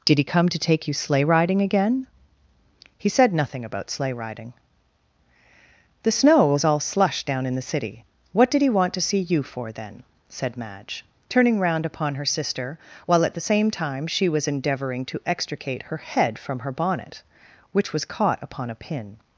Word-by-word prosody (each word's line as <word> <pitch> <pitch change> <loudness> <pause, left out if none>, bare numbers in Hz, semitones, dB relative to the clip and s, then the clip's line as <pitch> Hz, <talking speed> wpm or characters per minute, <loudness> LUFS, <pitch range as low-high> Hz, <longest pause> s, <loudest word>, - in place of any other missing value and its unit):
Did 150 - +6
he 145 - +5
come 175 +5 +3
to 170 -1 -2
take 160 0 +1
you 145 - -1
sleigh 140 -1 +1
riding 170 +5 +4
again?" 210 +7 +1 0.9
"He 205 - 0
said 250 0 +5
nothing 140 -5 -2
about 100 -3 -8
sleigh 135 -3 -3
riding." 115 0 -10 1.5
"The 225 - +3
snow 280 - +7
was 145 +2 +2
all 150 -1 +4
slush 190 +1 +1
down 130 -3 -2
in 130 0 -2
the 130 - -3
city. 115 -5 -6 0.3
What 245 +5 +6
did 285 - +3
he 280 - +5
want 185 -6 +2
to 185 - -3
see 200 +3 +2
you 175 -4 0
for, 125 -3 -9
then?" 110 +2 -13 0.3
said 125 -2 -6
Madge, 105 -4 -10 0.2
turning 240 -4 +4
round 165 -3 +1
upon 150 -3 -3
her 145 +1 -6
sister, 140 -1 -2 0.3
while 170 -1 +4
at 165 - 0
the 170 - -6
same 215 +4 +2
time 160 -7 -4
she 185 +3 +1
was 155 -3 0
endeavouring 135 -2 -2
to - - -7
extricate 150 -6 -4
her 160 - -7
head 115 -6 -1
from 130 -3 -7
her 140 +2 -6
bonnet, 165 +8 -4 0.5
which 200 -4 0
was 155 -2 -1
caught 205 -2 0
upon 125 -4 -8
a - - -9
pin. 110 - -10
150 Hz, 190 wpm, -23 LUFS, 130-185 Hz, 1.5 s, snow